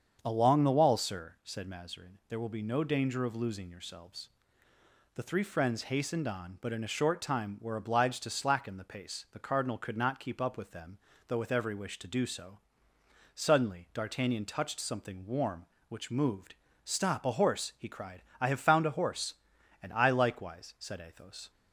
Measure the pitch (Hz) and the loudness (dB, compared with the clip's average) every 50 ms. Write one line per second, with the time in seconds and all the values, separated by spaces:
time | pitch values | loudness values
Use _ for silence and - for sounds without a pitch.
0 | _ _ _ _ _ 120 113 110 117 127 143 151 143 139 127 143 160 143 117 107 | _ _ _ _ _ -2 2 6 8 8 8 8 6 6 6 6 8 6 6 4
1 | - - 101 87 82 82 90 _ _ - - 104 92 95 95 87 87 87 - 92 | 2 -4 -4 -6 -10 -12 -18 _ _ -12 -10 -8 -8 -8 -10 -10 -12 -12 -14 -16
2 | 90 90 95 - _ _ 117 113 117 113 117 110 107 107 120 143 160 147 151 139 | -16 -20 -20 -20 _ _ -4 -4 -4 -4 -4 -4 -2 0 0 0 2 2 2 2
3 | 135 135 123 127 127 120 110 113 120 117 107 101 95 87 85 90 - - 90 85 | 2 0 0 0 -2 -2 -2 -2 -2 -2 -2 -4 -8 -12 -12 -12 -14 -14 -14 -14
4 | 85 90 - - - - _ _ _ _ _ _ _ _ _ _ _ _ _ _ | -18 -16 -16 -16 -16 -16 _ _ _ _ _ _ _ _ _ _ _ _ _ _
5 | _ _ _ - - - 165 190 208 - - 160 139 127 117 110 - - 131 139 | _ _ _ -10 -6 -2 0 0 0 2 2 2 4 4 2 -2 -4 -2 -2 -2
6 | 143 - - 170 151 120 98 92 87 90 95 - - 120 113 113 110 107 - - | -2 -2 -2 -2 -2 -2 -4 -6 -10 -12 -14 -8 -6 -4 -4 -4 -4 -4 -2 2
7 | 147 156 175 170 - - 139 120 107 101 101 104 110 113 110 110 95 110 113 117 | 2 2 2 0 -2 -2 0 0 0 -4 -8 -8 -6 -6 -6 -4 -2 4 6 6
8 | 123 127 123 - - 113 - - - 139 139 127 - 107 95 95 95 - - 104 | 6 6 2 -4 -8 -6 -8 -2 2 2 2 2 0 -8 -12 -12 -12 -12 -12 -14
9 | 87 - - - - _ _ 104 - - 135 135 131 127 113 101 - - 110 110 | -12 -10 -12 -12 -12 _ _ -16 -4 0 0 2 2 0 -2 -4 -4 -6 -2 2
10 | 120 131 135 - - 127 113 - 127 127 127 - 98 - - 87 82 85 98 - | 2 2 0 -2 -8 -8 -4 -2 -2 -2 -2 -6 -12 -10 -12 -14 -14 -14 -18 -20
11 | _ _ _ _ _ - 120 117 113 - 127 123 110 110 104 101 101 92 - - | _ _ _ _ _ -2 -2 -2 0 2 0 2 2 0 -4 -4 -6 -10 -10 -12
12 | - 90 101 127 127 120 - - 87 92 101 104 _ _ _ _ _ _ _ _ | -10 -4 -2 0 0 0 -4 -10 -12 -16 -18 -20 _ _ _ _ _ _ _ _
13 | _ _ _ _ - _ _ - - - 156 139 127 107 90 87 90 _ _ 120 | _ _ _ _ -20 _ _ -4 4 6 6 6 6 0 -2 -10 -14 _ _ -6
14 | 110 104 - - 127 123 123 110 104 - - - 147 - - - - - 120 101 | -6 -4 -2 -2 0 0 0 -2 -4 -4 -4 -4 -4 -4 -6 -8 -6 -6 -6 -6
15 | - - 95 92 92 101 120 143 139 107 90 82 - _ _ _ _ _ 117 110 | -8 -10 -12 -12 -8 -4 -2 0 0 -2 -2 -6 -14 _ _ _ _ _ -10 -10
16 | - - 120 131 147 135 101 95 - - - _ _ _ _ _ _ - - - | -8 -4 0 2 2 2 0 -2 -10 -20 -20 _ _ _ _ _ _ -6 -4 0
17 | 196 185 151 117 - 127 113 135 202 170 104 - - - - _ - 107 - - | 0 0 0 0 0 -2 2 4 4 4 4 0 -6 -8 -8 _ -12 -12 -10 -10
18 | 101 95 92 92 _ _ - - 127 127 139 131 - - 156 160 160 156 139 190 | -12 -12 -12 -18 _ _ -4 -2 0 0 0 4 6 6 6 8 6 2 0 0
19 | 175 117 - - - - - _ _ _ _ _ _ _ _ _ - 92 - 113 | -2 -2 -2 -4 -6 -8 -8 _ _ _ _ _ _ _ _ _ -14 -6 2 4
20 | 123 135 127 127 123 120 - - 98 87 82 87 - - - _ - - 104 87 | 6 6 8 6 4 4 2 -4 -12 -12 -12 -14 -18 -20 -16 _ -12 -10 -10 -10
21 | 85 82 - - - 92 - - - - _ _ _ _ | -12 -16 -18 -20 -20 -18 -16 -16 -18 -18 _ _ _ _